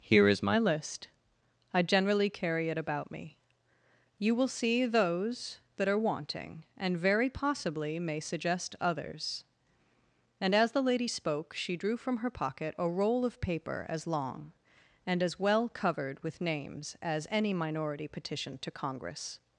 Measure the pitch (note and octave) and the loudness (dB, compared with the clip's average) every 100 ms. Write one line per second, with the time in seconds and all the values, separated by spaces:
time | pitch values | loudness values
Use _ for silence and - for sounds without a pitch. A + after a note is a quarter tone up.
0 | - G#3+ G3+ G3 G3+ G#3+ A3 D#3 - - | 8 8 8 6 4 4 2 0 -4 -12
1 | - _ _ _ _ _ _ F3+ F3 G3 | -14 _ _ _ _ _ _ 0 4 4
2 | G3 G#3 G3+ - E3+ E3 D#3+ D#3+ D#3 D3 | 4 4 2 0 -2 0 0 -2 -2 -4
3 | C#3+ - D#3 _ _ _ _ _ _ _ | -4 -12 -12 _ _ _ _ _ _ _
4 | _ _ G#3 A#3 C4 - A#3 A#3+ B3+ A3+ | _ _ 0 2 2 2 2 2 4 4
5 | F3+ F3 G#3+ B3 - - _ - G3 G#3 | 4 2 -2 -4 -10 -14 _ -2 0 2
6 | A3 D#3 D3+ - - E3+ - - F#3+ F3 | 0 -2 -6 -8 -8 -14 -16 -6 -2 2
7 | F#3 G#3 C4 - C#4 C#4 F3 D3+ D3+ E3 | 4 4 2 0 -2 0 -4 -2 -4 -4
8 | E3+ D3+ - E3 E3+ F3+ - - F3 D3 | -4 -4 -4 -4 -2 -2 -6 -2 -2 -2
9 | - D#3 - - - _ _ _ _ _ | -6 -8 -8 -8 -12 _ _ _ _ _
10 | _ _ _ _ F#3+ G#3 A3+ C#4 B3+ B3 | _ _ _ _ 2 4 4 2 2 0
11 | A#3+ - E3+ D3 E3 - - E3+ G3 A#3 | -2 -4 -2 -2 -4 -8 -4 -2 -2 -2
12 | - B3 A#3+ - C3 - D#3 - F3 F3 | -2 -2 -4 -4 -4 -2 -6 -2 -2 2
13 | G#3 B3 B3 - F#3 D#3+ - B2 - D#3+ | 2 2 0 -2 -2 -2 -4 -6 -4 -6
14 | E3+ D#3 C3 - D3+ _ _ _ _ _ | -2 -2 -2 -6 -14 _ _ _ _ _
15 | - F3+ F3 - G3 G#3+ A#3 - F#3+ D#3 | -2 0 0 2 2 2 2 0 0 0
16 | C3+ C#3 D#3+ - F3 D3+ C#3 - D3+ - | -6 -6 -8 -4 -2 -2 -6 -10 -12 -8
17 | E3+ D#3 D3+ G#3+ G#3+ F#3 D#3 D#3 D3+ D3 | -4 -4 -2 -2 0 0 -2 -2 -2 -4
18 | D#3 - - D3 - C3+ - - C#3 C3 | -8 -8 -8 -6 -6 -8 -10 -6 -6 -4
19 | E2+ D3+ - - _ | -8 -8 -12 -14 _